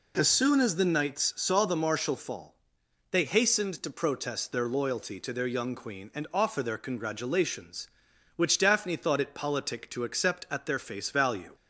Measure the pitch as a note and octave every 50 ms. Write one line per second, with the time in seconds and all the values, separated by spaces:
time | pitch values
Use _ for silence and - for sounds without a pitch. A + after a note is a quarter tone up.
0 | _ _ _ - D3+ - - - B3 C#4+ D4 C4+ C4 A3 E3 E3 F#3+ F3+ E3 D3+
1 | C#3+ C#3+ B2+ - - - - - - - F#3 G3 G#3+ F3 F3+ D#3+ D#3+ D#3+ D#3 D3
2 | - - C3+ - - - A#2 F2+ D2+ - _ _ _ _ _ _ _ _ _ _
3 | _ _ - F#3 D3+ B2 D#3 A3 B3 G#3+ - - G#3 G3 F3 - - D#3+ - -
4 | - D#3 C3 - - B2 A2+ - - - - B2 A#2+ A#2 A#2+ C#3 C#3 C3+ B2+ A2
5 | - - G#2 F2+ - - A#2+ B2 B2+ B2+ A#2+ B2 A#2+ B2+ B2 - - A#2 G2+ F#2+
6 | F#2+ A2 _ D3+ D#3 - - F#3+ A3 G#3 - D3 B2 A#2 A2 G#2+ - C3+ B2+ A2
7 | A2 A2 A2 G#2+ A#2+ B2+ D#3 F#3+ E3 - - - F2 E2+ F2 - - - _ _
8 | _ _ _ _ _ _ _ - E3+ - - - G3 G3 G#3+ G#3 - F3+ E3+ -
9 | - E3 C#3+ C#3 C#3 - - - - D3 D3 C#3 C3 - B2 A#2 - - - B2
10 | A#2+ A#2 - - - F#3 F3 - - _ D3 C#3 - - C#3 C3 - - G#2+ G2
11 | - - - C#3 C#3 B2+ A#2 F#2+ E2+ D2+ - _ _